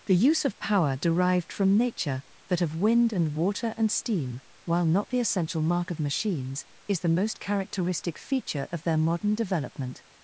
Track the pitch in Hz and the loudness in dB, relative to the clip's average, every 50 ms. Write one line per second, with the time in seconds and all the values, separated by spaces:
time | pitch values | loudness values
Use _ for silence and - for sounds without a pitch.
0 | _ - 185 175 214 277 320 - - 262 - - - - 214 190 160 143 135 139 | _ 4 4 4 6 4 4 2 0 -4 -4 -4 -2 0 2 2 4 2 0 0
1 | - 170 165 175 180 180 180 180 165 - - - 196 190 196 208 240 247 - - | 0 2 2 4 2 2 2 0 -2 -4 -4 0 2 4 4 4 2 0 -2 -4
2 | - 147 131 135 - - - - - - 185 - 180 151 156 160 185 220 233 233 | -4 -4 -4 -4 -6 -10 -20 -20 -4 -4 0 0 0 -2 0 0 2 2 4 4
3 | 240 226 220 180 165 151 147 147 165 196 196 - - 226 - - 220 208 - - | 2 2 2 0 0 0 0 0 0 0 0 -2 -4 -6 -2 0 0 0 0 -2
4 | - 247 220 175 135 127 120 127 - - - - - - 165 175 175 160 160 190 | -2 -2 -2 0 -2 -4 -6 -8 -12 -16 -20 -12 -4 -2 0 2 2 2 2 2
5 | 214 - - 247 233 - - 190 165 156 - 160 156 160 175 175 175 - 175 151 | 0 0 -2 -2 0 0 0 -2 -2 -2 -2 0 0 2 0 0 0 -4 -2 -2
6 | 147 143 - - - 214 185 139 127 131 135 - - - - - - - 196 - | -2 -2 -2 -2 -2 -2 -2 -2 -4 -4 -6 -8 -10 -14 -20 -16 -4 -4 -4 0
7 | - 165 165 175 202 220 - - - 190 208 202 190 - - 190 175 180 175 - | 2 2 2 2 0 -2 -4 -6 -4 -2 -2 -2 -2 -4 -4 -2 -2 -2 -2 -2
8 | - 175 160 - - - 277 262 - - - 143 139 - - 165 - 180 160 156 | -4 -6 -8 -8 -6 -4 -4 -2 -2 -4 -6 -6 -4 -4 -6 -4 0 0 2 2
9 | 160 160 170 170 - 208 214 202 226 180 190 160 135 120 _ - 131 127 139 - | 2 2 0 0 0 -2 0 -2 -2 -2 0 -2 -2 -4 _ -6 -6 -6 -6 -10
10 | _ _ - _ | _ _ -20 _